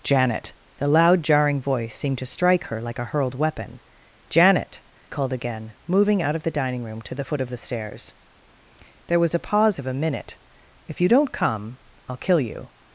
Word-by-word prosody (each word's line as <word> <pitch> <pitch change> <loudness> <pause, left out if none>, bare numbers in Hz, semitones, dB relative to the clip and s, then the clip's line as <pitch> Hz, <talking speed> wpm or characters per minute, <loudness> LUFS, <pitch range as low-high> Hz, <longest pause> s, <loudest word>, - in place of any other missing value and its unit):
'Janet!' 130 -5 +2 0.2
The 145 - -2
loud 165 +3 +5
jarring 150 -2 +3
voice 125 -4 -2
seemed 135 -2 0
to 130 - -5
strike 180 +7 +2
her 110 0 -6
like 120 +2 -7
a 120 - -4
hurled 130 -1 -2
weapon. 155 +3 -4 0.5
'Janet!' - - +4 0.3
called 135 -2 -3
again, 115 -3 -6
moving 200 +1 +3
out 150 +1 0
of 160 - -5
the 165 - -1
dining 130 -4 -3
room 110 0 -9
to 115 - -9
the 140 0 -5
foot 145 0 -4
of 130 - -2
the 125 - -7
stairs. 115 -3 -4 0.9
There 170 0 +2
was 170 0 +2
a - - +3
pause 210 -3 +2
of 135 - -7
a 130 - -3
minute. 150 +1 -4 0.5
'If 155 - -10
you 180 - +4
don't 265 +3 +4
come, 110 +3 -3 0.3
I'll 125 - -6
kill 175 +2 +2
you. 115 -4 -7
140 Hz, 195 wpm, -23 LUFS, 125-165 Hz, 0.9 s, loud